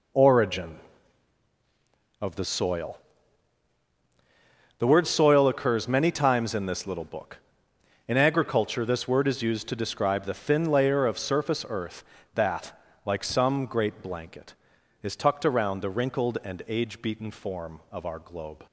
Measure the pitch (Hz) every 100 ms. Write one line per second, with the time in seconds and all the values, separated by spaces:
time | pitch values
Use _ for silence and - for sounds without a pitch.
0 | _ 135 135 127 101 95 85 76 - _
1 | _ _ _ _ _ _ _ _ _ _
2 | _ _ 98 92 92 - 92 85 78 -
3 | _ _ _ _ _ _ _ _ _ _
4 | _ _ _ _ _ _ _ _ 120 160
5 | 170 - 151 143 139 - 131 117 113 131
6 | 165 - 139 123 113 107 95 90 98 87
7 | 80 78 - - _ _ _ _ _ _
8 | - 123 151 160 151 127 104 - 113 123
9 | - 127 139 123 113 110 - 117 113 -
10 | 98 98 95 92 - 151 165 143 135 139
11 | 127 - - 147 147 160 - 104 85 -
12 | - - _ - 101 85 - - _ _
13 | - 101 - 135 127 139 127 117 107 -
14 | 95 87 82 - - - _ _ _ _
15 | 104 - 147 - 165 123 101 95 98 95
16 | 127 135 120 113 101 87 - 113 113 -
17 | 110 107 110 - 104 92 82 80 _ 95
18 | 85 80 80 85 78 76 -